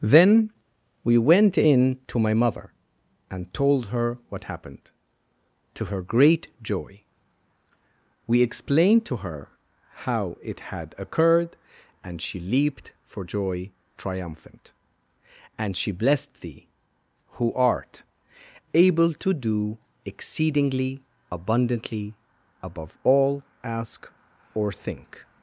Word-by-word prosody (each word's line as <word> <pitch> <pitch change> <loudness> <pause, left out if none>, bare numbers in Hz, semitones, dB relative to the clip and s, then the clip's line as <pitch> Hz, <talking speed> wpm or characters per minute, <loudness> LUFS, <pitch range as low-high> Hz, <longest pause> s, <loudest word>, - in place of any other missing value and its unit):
Then 200 - +7 0.5
we 120 0 +5
went 175 - +6
in 130 -3 +4
to - - -4
my 110 -1 +2
mother, 115 0 0 0.6
and 90 -1 -9
told 140 -3 +2
her 120 0 -2
what - - -9
happened, 70 - -11 0.9
to - - -4
her 100 -2 -4
great 140 - +4
joy. 105 -1 -6 1.2
We 120 0 +3
explained 170 - +3
to 125 - -4
her 80 -8 -9 0.6
how - - -2
it - - -8
had - - -8
occurred 165 +1 +2 0.5
and 85 -3 -9
she 90 - -4
leaped 135 +11 -1
for 100 - -9
joy 95 0 -4 0.3
triumphant; 90 -4 -9 0.8
and 105 -3 -3
she 100 - 0
blessed 125 +9 0
thee, - - -13 0.7
who 120 -1 0
art 125 -1 0 0.7
"able 165 -1 +5
to 190 - 0
do 110 - -2 0.3
exceedingly 140 -4 -1 0.3
abundantly 110 +2 -2 0.5
above 85 -3 -10
all 140 +1 +4 0.2
ask 115 -1 -6 0.5
or 105 -1 0
think." 90 - -11
120 Hz, 110 wpm, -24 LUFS, 100-140 Hz, 1.2 s, Then